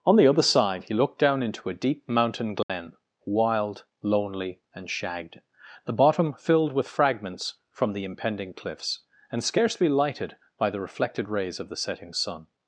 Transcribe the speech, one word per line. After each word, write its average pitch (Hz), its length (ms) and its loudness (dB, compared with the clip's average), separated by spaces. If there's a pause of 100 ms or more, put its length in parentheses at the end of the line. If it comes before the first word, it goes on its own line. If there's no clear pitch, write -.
On 190 120 6
the 214 100 8
other 139 160 6
side 98 440 2
he 113 100 -4
looked 123 240 0
down 139 240 2
into 104 260 -4
a 92 60 -4
deep - 340 -4
mountain 117 460 0
glen, 90 380 -6 (300)
wild, 107 600 -2 (180)
lonely, 98 580 -2 (140)
and 92 160 -12
shagged, 87 500 -8 (460)
the 120 80 -4
bottom 147 400 4
filled 160 400 2
with 131 140 0
fragments 107 680 -2 (140)
from 107 240 -2
the 101 100 -4
impending 98 500 -6
cliffs, - 480 -8 (300)
and 117 120 -4
scarcely 220 440 2
lighted 139 500 -2 (200)
by 104 140 0
the 101 100 -6
reflected 101 480 -4
rays 98 320 -4
of 87 80 -8
the 82 100 -10
setting 87 360 -8
sun. 80 340 -6 (220)